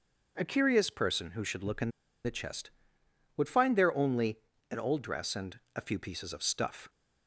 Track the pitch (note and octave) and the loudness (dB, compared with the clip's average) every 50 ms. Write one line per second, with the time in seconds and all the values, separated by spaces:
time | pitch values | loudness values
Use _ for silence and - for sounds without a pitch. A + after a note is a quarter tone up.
0 | _ _ _ _ _ _ _ - F#3 - - C4+ C#4 C4+ B3 A3 F#3 - - - | _ _ _ _ _ _ _ -6 -4 0 2 4 4 6 6 6 4 4 -2 0
1 | A2+ F#2 - - F2+ E2 E2+ A2 G#2 - - F#2+ G2 G2+ G#2 - - A2+ - _ | 0 0 0 -2 -4 -6 -6 -6 -4 -4 -4 -4 -2 -4 -2 -2 -2 -4 -4 _
2 | _ _ _ _ - A#2+ A2+ - - - - - - - _ _ _ _ _ _ | _ _ _ _ -6 -6 -4 -4 -8 -8 -8 -10 -12 -14 _ _ _ _ _ _
3 | _ _ _ _ _ _ _ - D3 - - B3 B3+ C4 B3 G3 F#3 E3+ - C#3+ | _ _ _ _ _ _ _ -2 -2 2 4 4 4 6 6 6 6 4 6 4
4 | C#3+ C#3 B2 A#2+ A#2 A2 A2 - _ _ _ _ _ _ B2 A#2 G#2+ B2 D3+ D3+ | 2 2 4 2 2 0 0 -4 _ _ _ _ _ _ -8 -4 0 0 -2 -2
5 | A2+ - D2+ D2 - - - G2 F#2+ F#2 - - _ _ _ - - - A2 F2+ | -2 -4 -6 -4 -4 -4 -6 -4 -6 -8 -10 -14 _ _ _ -10 -4 -4 -4 -4
6 | - G2+ F2 - - - E2 - - - - - E2+ - - - - - _ _ | -4 -8 -10 -8 -8 -10 -8 -4 -4 -4 -2 -2 -4 -4 -4 -12 -20 -20 _ _
7 | _ _ _ _ _ | _ _ _ _ _